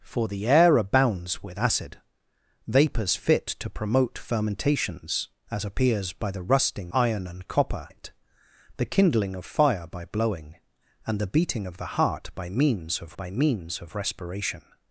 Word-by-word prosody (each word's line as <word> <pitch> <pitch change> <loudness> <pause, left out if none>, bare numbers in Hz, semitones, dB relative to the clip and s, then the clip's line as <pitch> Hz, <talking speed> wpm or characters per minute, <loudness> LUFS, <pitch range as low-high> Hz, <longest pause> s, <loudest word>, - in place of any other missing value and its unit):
For 115 -3 -3
the 100 +1 -5
Air 160 +5 +8
abounds 105 -5 +2
with - - -11
acid - - 0 0.7
Vapours 125 - +3
fit - - +2
to - - -4
promote 120 +4 0
Fermentations, 110 +5 -1 0.2
as 105 0 -4
appears 105 -3 0
by 105 -3 -4
the 95 -1 -7
rusting 100 -4 +1
Iron 115 -7 +1
and 90 +1 -12
Copper - - -1
it, - - -16 0.7
the - - 0
kindling 115 - +3
of 90 -1 -9
Fire 120 - +2
by 85 +1 -10
blowing, 95 -9 -3 0.5
and 110 -2 -1
the 105 - -1
beating 120 - 0
of 90 -1 -9
the - - -8
Heart - - 0
by 90 -2 -7
means 105 - +1
of 80 -2 -14
by 90 -2 -8
means 105 - -1
of 85 +4 -13
Respiration. 100 -1 -4
105 Hz, 155 wpm, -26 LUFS, 90-125 Hz, 0.7 s, Air